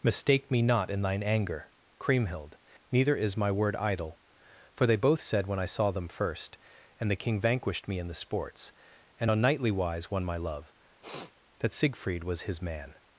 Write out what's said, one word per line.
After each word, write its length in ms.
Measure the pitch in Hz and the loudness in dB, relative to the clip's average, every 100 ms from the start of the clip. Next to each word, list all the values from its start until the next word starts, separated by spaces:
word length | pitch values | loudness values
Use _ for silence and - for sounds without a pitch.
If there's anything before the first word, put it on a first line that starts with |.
"Mistake 460 | 117 - - 139 - | 2 2 4 2 4
me 140 | 123 | 2
not 260 | 120 117 92 | 4 2 0
in 140 | 98 | -2
thine 180 | 98 98 | 0 0
anger, 500 | 104 110 95 78 - _ _ _ | 0 0 0 -4 -8 _ _ _
Kriemhild. 580 | - 131 104 82 76 - _ - _ | 0 2 2 -4 -10 -18 _ -20 _
Neither 240 | 123 131 | 2 4
is 220 | 120 107 101 | 2 0 2
my 140 | 101 | 0
word 240 | 98 107 | 2 0
idle; 440 | 101 107 92 80 - _ _ - - - | 0 -2 -2 -4 -10 _ _ -20 -20 -20
for 140 | - 120 | 0 2
they 80 | |
both 260 | 107 135 156 | 4 4 2
said, 240 | - 104 | 2 0
when 140 | 98 98 | 0 -2
I 80 | 90 | -2
saw 240 | - 104 | 0 0
them 160 | 92 87 | 0 -6
first, 500 | - 95 80 - - - - - _ | -2 -4 -2 -10 -12 -20 -20 -20 _
and 120 | 107 | -2
the 100 | 98 | 0
king 180 | - 104 | 0 0
vanquished 480 | 113 123 - 90 - | 2 0 -2 -4 -4
me 120 | 92 | -4
in 80 | 87 | -4
the 80 | |
sports, 580 | 82 - 104 73 - - - - - - - | -6 -4 -4 -4 -6 -8 -10 -20 -20 -20 -2
and 120 | 113 | 2
on 120 | 107 | 4
knightly 320 | 123 151 120 | 2 2 0
wise 360 | 98 87 85 - | 0 -2 -4 -4
won 140 | 95 | -2
my 140 | 90 85 | -2 -4
love, 360 | 85 73 78 _ _ _ - - - _ _ _ | -4 -8 -12 _ _ _ -12 -12 -12 _ _ _
that 160 | 113 | -2
Siegfried 500 | - 147 123 - 87 | 2 0 0 -4 -2
was 180 | 85 85 | -2 -4
his 200 | - 85 | -2 -4
man. 360 | 90 78 71 - _ | -4 -6 -12 -18 _